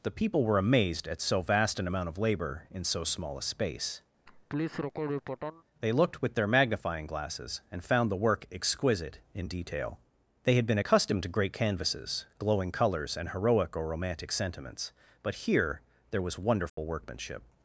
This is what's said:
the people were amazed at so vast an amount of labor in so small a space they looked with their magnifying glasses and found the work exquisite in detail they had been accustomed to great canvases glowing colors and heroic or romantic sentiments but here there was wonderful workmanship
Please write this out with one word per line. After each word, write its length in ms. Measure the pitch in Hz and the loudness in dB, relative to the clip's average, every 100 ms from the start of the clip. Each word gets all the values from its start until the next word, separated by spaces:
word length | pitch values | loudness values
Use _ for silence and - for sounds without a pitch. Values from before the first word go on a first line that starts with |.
the 80 | 107 | -6
people 320 | - 214 170 | 0 2 4
were 140 | 110 101 | 6 6
amazed 500 | 101 131 92 82 76 | 6 4 4 -2 -6
at 140 | 80 | -6
so 200 | - 98 | 0 0
vast 380 | 87 104 110 - | 4 4 4 0
an 80 | 90 | -2
amount 220 | 92 85 | -2 -2
of 80 | 85 | 0
labor 500 | 110 95 80 69 - | 0 0 -2 -6 -10
in 120 | 95 | -6
so 200 | - 90 | -4 -2
small 340 | 82 - 78 69 | 0 -2 -4 -6
a 40 | |
space 580 | - - 98 62 - - _ _ - - _ 147 160 - 147 - 151 143 - 131 151 165 _ _ | -8 -4 -4 -2 -6 -8 _ _ -20 -20 _ -4 -4 -4 -6 -4 -4 -4 -6 -8 -8 -10 _ _
they 100 | 113 | 0
looked 280 | 123 175 - | 4 2 2
with 140 | 120 | -2
their 140 | - 104 | 0 4
magnifying 580 | 127 131 104 92 80 76 | 4 4 0 -2 -4 -4
glasses 560 | 76 71 - 62 - _ | -6 -6 -8 -10 -12 _
and 140 | 92 | -12
found 260 | - 123 117 | 0 2 2
the 60 | 95 | 2
work 320 | 113 104 - | 2 2 -2
exquisite 680 | 92 - - 139 101 73 - _ 101 | -2 -2 2 2 2 -2 -12 _ -8
in 120 | - | -4
detail 520 | 90 82 76 58 - _ _ _ _ - | -6 -4 -4 -6 -8 _ _ _ _ 4
they 100 | 123 | 4
had 100 | 117 | 4
been 140 | 104 | 2
accustomed 480 | - 202 - 98 | 4 4 4 0
to 40 | 87 | 0
great 240 | 104 98 | 0 0
canvases 720 | - 110 90 78 - 58 - - _ | 0 -2 0 -2 -4 -6 -8 -10 _
glowing 320 | 101 104 92 | 0 2 0
colors 460 | - 117 85 71 - | 2 2 2 -4 -6
and 140 | 87 | -6
heroic 440 | 92 110 113 85 | 0 4 4 2
or 140 | - 80 | -2 -4
romantic 420 | 80 90 82 73 | -2 -4 -4 -6
sentiments 600 | - 95 85 67 - - _ _ _ | -2 -2 -4 -12 -10 -12 _ _ _
but 240 | 104 - - | -6 -4 2
here 340 | 165 80 - _ _ _ | 2 2 -4 _ _ _
there 120 | 101 | -2
was 160 | 90 90 | -2 -2
wonderful 460 | 98 110 85 - | 2 2 0 -6
workmanship 580 | 78 80 - 60 - 62 - _ | -6 -6 -8 -12 -10 -12 -14 _